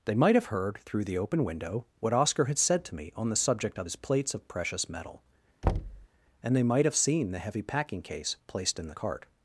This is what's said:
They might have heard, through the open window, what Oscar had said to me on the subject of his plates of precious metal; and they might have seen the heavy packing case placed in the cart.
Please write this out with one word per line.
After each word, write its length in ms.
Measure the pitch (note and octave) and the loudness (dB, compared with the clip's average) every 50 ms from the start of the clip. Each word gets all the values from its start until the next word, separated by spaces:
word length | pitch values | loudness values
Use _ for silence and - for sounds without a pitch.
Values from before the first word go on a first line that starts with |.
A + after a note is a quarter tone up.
| _ | _
They 100 | - G#2+ | 0 4
might 200 | A#2 D3 G3+ A#3 | 4 6 6 6
have 120 | A#3+ - | 4 4
heard, 320 | - A2+ F#2+ F#2 G2+ G2 - - | 2 -2 -2 -2 -2 -4 -6 -10
through 200 | - - G#2+ G2+ | -4 -2 -2 0
the 160 | G2 F2+ F2+ | 0 0 0
open 240 | G2 - - E3 C3 | 0 0 2 0 2
window, 420 | E2+ D#2+ D#2+ E2 E2 G2 A#2+ - _ _ _ | 0 -2 -4 -4 -4 -4 -4 -6 _ _ _
what 140 | - A2 A2+ | 0 2 4
Oscar 320 | B2 D3 D3 - - C#3 | 4 4 4 4 2 2
had 120 | A#2+ D3 | 2 2
said 260 | - - - F3 F3+ F3 | 2 4 4 2 2 0
to 100 | - - | -6 -10
me 180 | D#2 D2+ - _ | -8 -10 -10 _
on 140 | - A2 A#2 | -2 -2 2
the 60 | G#2+ | 2
subject 440 | - - - B2 G#2+ - G#2 - | 2 4 2 2 2 0 -4 -4
of 80 | - F2+ | -4 -6
his 120 | F2 - | -6 -8
plates 400 | - - - C#3 C#3 C#3 - - | -10 -2 0 0 0 2 -2 -6
of 120 | G#2 _ | -6 _
precious 420 | _ - F2+ E2+ - - E2 - - | _ -6 -4 -4 -4 -4 -4 -6 -6
metal; 340 | - E2 D#2+ - - - _ _ _ _ _ _ _ _ - - - - - - - - - _ _ _ _ _ _ _ | -6 -10 -10 -12 -14 -18 _ _ _ _ _ _ _ _ 0 2 2 2 -4 -6 -14 -14 -18 _ _ _ _ _ _ _
and 140 | - A#2 B2+ | 0 2 2
they 80 | C3 B2 | 4 4
might 200 | A#2+ A#2+ C3+ D3 | 4 4 4 4
have 120 | D3+ - | 4 2
seen 340 | - - C#3 D3+ E3 B2+ F#2 | 2 2 2 2 0 0 -2
the 80 | F#2 F2+ | -4 -4
heavy 240 | E2+ G#2+ - G#2+ | -6 -4 -6 -6
packing 400 | G2 - - C#3+ D3 - G#2 F2 | -6 -2 -4 -4 -4 -4 -8 -10
case 320 | - - - - - - - _ _ - | -8 -8 -10 -8 -6 -8 -8 _ _ -8
placed 320 | - F#2 F#2 - - - | -6 -2 -2 -2 -4 -4
in 80 | D#2+ D#2 | -8 -8
the 80 | D2+ | -8
cart. 320 | - - G#2 - - - _ _ _ | -6 -4 -4 -4 -6 -10 _ _ _